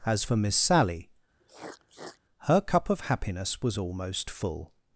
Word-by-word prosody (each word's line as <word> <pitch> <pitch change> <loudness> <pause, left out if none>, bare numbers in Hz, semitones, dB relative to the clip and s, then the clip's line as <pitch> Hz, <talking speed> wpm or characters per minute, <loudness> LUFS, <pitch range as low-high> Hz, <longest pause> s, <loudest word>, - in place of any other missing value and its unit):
As 110 -2 0
for 120 - 0
Miss 105 -2 +1
Sally, 95 - +4 1.4
her 170 +6 +7
cup 185 -2 0
of 205 - 0
happiness 95 -2 -4
was 120 -5 -2
almost 95 +1 -5
full. - - -8
105 Hz, 135 wpm, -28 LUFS, 95-150 Hz, 1.4 s, her